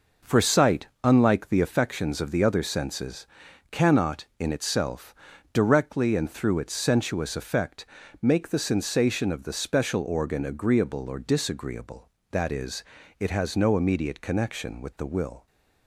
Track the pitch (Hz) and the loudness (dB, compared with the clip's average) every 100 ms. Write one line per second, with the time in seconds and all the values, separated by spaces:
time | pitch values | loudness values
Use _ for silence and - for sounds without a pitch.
0 | _ _ - 123 - - 131 78 - _ | _ _ 2 4 4 4 4 2 -4 _
1 | 127 127 117 101 - 98 85 - 123 - | 4 6 6 4 2 2 2 0 -2 -2
2 | 80 73 76 85 107 98 76 87 67 - | -4 -4 -2 2 2 2 -2 -4 -6 -8
3 | 65 - - - - - _ - 170 139 | -10 -12 -20 -20 -20 -20 _ 0 4 4
4 | 82 78 - _ 80 76 - 113 73 62 | 2 -4 -14 _ -4 -4 -2 -2 -2 -6
5 | - _ - - _ 117 107 147 147 143 | -16 _ -20 -20 _ 0 4 4 2 -2
6 | 120 101 78 - 110 85 - - - 120 | 0 0 -2 -2 0 0 -2 -4 0 0
7 | - 90 76 - - 123 85 - - - | 0 -6 -4 -8 -4 -2 -2 -10 -20 -20
8 | - - 117 165 - 160 - 107 - 131 | -20 -2 2 2 0 -4 0 -2 0 0
9 | 123 - 107 76 73 - - 139 123 101 | 0 0 -2 -4 -6 -8 -2 -2 0 -4
10 | 78 82 78 76 69 73 107 123 78 69 | -2 -2 -2 -4 -4 -4 2 2 2 -4
11 | 65 67 64 139 - 71 67 58 58 58 | -8 -10 -2 -2 -2 -6 -8 -10 -12 -18
12 | _ _ _ 92 82 71 64 - - - | _ _ _ -4 -2 -4 -6 -10 -14 -20
13 | - _ 95 95 87 101 107 101 90 90 | -20 _ -4 -2 -2 2 2 4 2 0
14 | 73 - - 92 113 - 62 53 67 - | -2 -6 -4 -2 -4 -6 -10 -10 -12 -10
15 | 71 90 71 65 _ _ _ _ | -6 -4 -4 -8 _ _ _ _